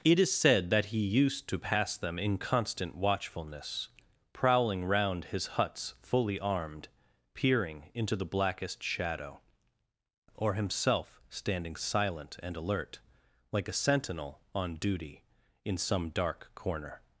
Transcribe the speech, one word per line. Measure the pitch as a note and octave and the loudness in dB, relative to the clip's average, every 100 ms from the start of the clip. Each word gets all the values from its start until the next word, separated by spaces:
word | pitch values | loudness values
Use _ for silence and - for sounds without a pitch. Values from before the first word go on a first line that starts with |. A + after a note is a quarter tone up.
It | D#3+ E3+ | 6 6
is | F#3+ | 4
said | - D3+ A2 F2 | 4 6 6 6
that | G#2+ | 2
he | G2+ A2 | 4 0
used | G2+ A#2 C#3 C#3 - | 2 4 4 0 -4
to | F2+ | -4
pass | - G#2+ G2+ | 0 0 0
them | - F2 E2+ | -4 -4 0
in | G#2 G2 | 0 0
constant | - B2+ G#2+ - F2+ | 2 0 0 -4 -6
watchfulness, | - G2 G2 - F2 D#2 D2 - - - - _ _ _ | 0 0 0 -2 -8 -8 -10 -8 -10 -10 -16 _ _ _
prowling | - B2+ B2+ A#2 F#2 | 2 4 6 4 0
round | F2+ G2+ G2+ F2+ | 2 2 2 -2
his | - F#2+ - - | -4 -6 -2 0
huts | G2+ - - - | 0 -2 -12 -14
fully | - B2+ A2 F#2+ | 0 2 2 -2
armed, | G2+ F#2+ D#2 D2+ - _ _ _ _ | -2 -2 -4 -10 -16 _ _ _ _
peering | - C3 B2+ F2 D#2 D2+ | -2 2 2 0 -8 -10
into | A#2+ A2 | -6 -2
the | G2 | -2
blackest | F#2 G2 F#2+ F2+ F#2 - | 0 0 0 -2 -8 -6
shadow, | - - F2 D#2 C#2+ C#2 _ _ _ _ _ _ _ _ _ | -6 -4 -4 -4 -8 -14 _ _ _ _ _ _ _ _ _
or | - G#2+ | -2 0
himself | G2 G2+ - - G2+ - - - | 0 -2 0 2 0 -2 -20 -16
standing | - - F2+ E2 | -6 -2 -2 -4
silent | D2+ - G#2+ G2+ E2 D2 - | -8 -2 0 0 -2 -10 -10
and | F2+ E2 | -8 -4
alert, | E2+ G2 D2 - - _ _ _ _ | -2 -2 -2 -12 -20 _ _ _ _
like | G#2 F#2+ | -4 -2
a | |
sentinel | - - C#3+ - E2+ C#2+ - _ | -2 2 2 0 -6 -8 -12 _
on | G2+ F2+ | -2 -2
duty, | D#2+ G#2 F#2 D#2 C#2 _ _ _ _ | 0 0 0 -4 -14 _ _ _ _
in | - F#2 | -4 -4
some | - F#2+ E2 | 0 0 0
dark | E2+ F2 - - | 0 -2 -2 -14
corner. | - F#2+ D#2+ D2 - _ _ | -6 -4 -4 -6 -14 _ _